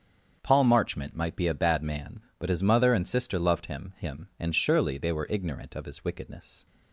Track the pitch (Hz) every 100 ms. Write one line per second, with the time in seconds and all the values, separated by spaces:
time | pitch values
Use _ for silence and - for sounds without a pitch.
0 | _ _ _ _ - 139 127 120 90 -
1 | 69 - 82 - 87 71 85 78 76 73
2 | 71 - _ _ 85 85 98 117 127 110
3 | 90 123 - 90 87 85 - 69 69 -
4 | 78 69 90 _ 85 - - 160 87 69
5 | 82 78 76 104 90 69 65 78 73 -
6 | 87 - 64 69 - - - _ _